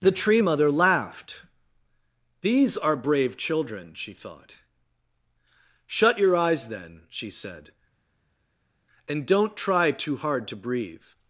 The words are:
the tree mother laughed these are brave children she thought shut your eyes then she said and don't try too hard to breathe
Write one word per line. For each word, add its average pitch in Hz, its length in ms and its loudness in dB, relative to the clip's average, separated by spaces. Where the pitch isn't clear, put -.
the 190 100 6
tree 214 300 4
mother 151 320 4
laughed 156 720 0
these 247 360 2
are 156 180 0
brave 135 420 0
children 110 580 -6
she - 180 -12
thought - 480 -20
shut 220 320 2
your 185 180 4
eyes 165 320 0
then 85 400 -14
she 107 220 -10
said 85 400 -10
and 147 200 -6
don't 208 300 0
try 175 360 0
too 143 240 -4
hard 135 320 -4
to - 80 -12
breathe 107 480 -8